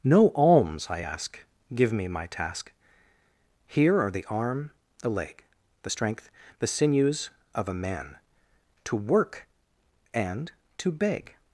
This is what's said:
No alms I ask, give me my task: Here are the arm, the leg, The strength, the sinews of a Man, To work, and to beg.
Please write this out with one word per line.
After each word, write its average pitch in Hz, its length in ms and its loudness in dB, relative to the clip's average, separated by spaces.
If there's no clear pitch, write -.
No 185 300 6
alms 139 560 4
I 85 120 -4
ask, - 460 -10
give 120 180 2
me 98 140 -4
my 85 200 -6
task: - 460 -8
Here 165 340 2
are 101 100 0
the 92 180 -6
arm, 127 420 -4
the 123 60 -4
leg, 95 340 -6
The 98 80 -10
strength, 110 400 -6
the 113 80 -2
sinews 143 640 2
of 104 120 -4
a 95 60 -6
Man, 90 440 -8
To - 100 -4
work, 120 520 -2
and 110 380 -4
to 185 120 -2
beg. 170 460 -6